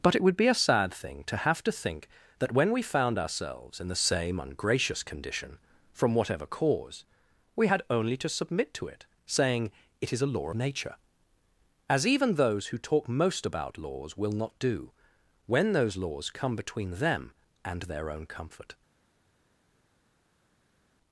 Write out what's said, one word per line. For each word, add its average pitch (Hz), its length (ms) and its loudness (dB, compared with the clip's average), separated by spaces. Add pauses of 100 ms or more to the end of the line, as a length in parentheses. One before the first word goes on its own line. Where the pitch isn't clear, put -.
But 175 140 6
it 208 80 4
would 185 140 6
be 220 100 4
a 254 80 4
sad 101 380 2
thing 69 340 -12
to 110 100 -4
have - 260 0
to - 80 0
think - 380 -6 (300)
that 127 140 -2
when 151 180 4
we 247 100 0
found 123 380 0
ourselves 67 600 -6
in 90 80 -6
the 87 80 -4
same 87 440 0
ungracious 80 640 -2
condition, - 540 -10 (360)
from 117 220 2
whatever 95 300 0
cause, 90 600 -2 (500)
we 226 120 4
had 190 240 4
only 117 280 2
to 160 120 -4
submit - 460 -2
to - 120 -8
it, - 180 -16 (200)
saying, 123 460 2 (300)
'It - 120 -4
is 123 80 -2
a 139 120 0
law 78 200 -2
nature,' 131 420 -4 (920)
as 135 160 4
even 254 300 4
those 110 320 4
who 120 100 -6
talk - 280 2
most 151 380 0
about 80 340 -4
laws 69 380 -8
will 104 160 0
not 107 260 -4
do, 95 360 -2 (520)
when 185 280 4
those 113 240 2
laws 80 320 -4
come 123 260 -2
between 101 360 -6
them 92 420 -2 (320)
and 87 160 -6
their 78 280 -6
own 78 160 -8
comfort. - 500 -14 (2250)